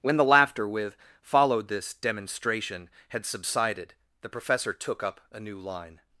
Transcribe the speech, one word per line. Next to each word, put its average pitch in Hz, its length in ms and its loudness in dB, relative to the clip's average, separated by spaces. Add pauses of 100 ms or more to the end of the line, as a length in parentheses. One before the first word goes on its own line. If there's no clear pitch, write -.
When 147 160 2
the 147 80 4
laughter 139 420 6
with 104 300 -4 (240)
followed 127 460 4
this 101 260 -6
"demonstration" 107 960 -4 (200)
had 110 160 -6
subsided 110 680 -2 (280)
the 120 80 -12
professor 120 440 -2
took - 300 -6
up 98 180 -6 (100)
a 110 80 -14
new 104 200 -10
line. 87 420 -12 (200)